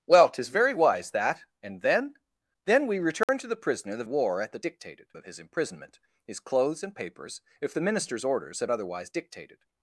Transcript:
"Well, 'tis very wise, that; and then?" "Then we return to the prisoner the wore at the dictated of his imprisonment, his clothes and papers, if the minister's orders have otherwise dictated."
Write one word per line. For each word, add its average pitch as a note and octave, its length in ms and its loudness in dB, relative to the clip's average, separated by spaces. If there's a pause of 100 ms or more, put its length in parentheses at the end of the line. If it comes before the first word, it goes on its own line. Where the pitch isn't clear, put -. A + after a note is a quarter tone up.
"Well, E3 220 10
'tis A#2+ 200 -6
very A#3+ 240 2
wise, C3 380 4
that; A2 320 -2 (180)
and G2 200 -12
then?" G#3 340 0 (500)
"Then C4 220 4
we G#3 100 0
return F#3 400 0
to B3+ 100 -12
the A3+ 80 -4
prisoner A2 400 -4
the A#2+ 80 -6
wore A2 360 -2
at G#2+ 120 -6
the A2 80 -12
dictated - 560 -12
of - 80 -18
his E2+ 160 -18
imprisonment, E2+ 600 -8 (260)
his G#2 160 -12
clothes C3+ 420 -2
and G3 100 -12
papers, - 480 -12 (200)
if C#3 120 -6
the D#3 60 -2
minister's E3+ 460 -4
orders F#2 340 -4
have A#2+ 120 -4
otherwise F2+ 400 -6
dictated." - 480 -12 (240)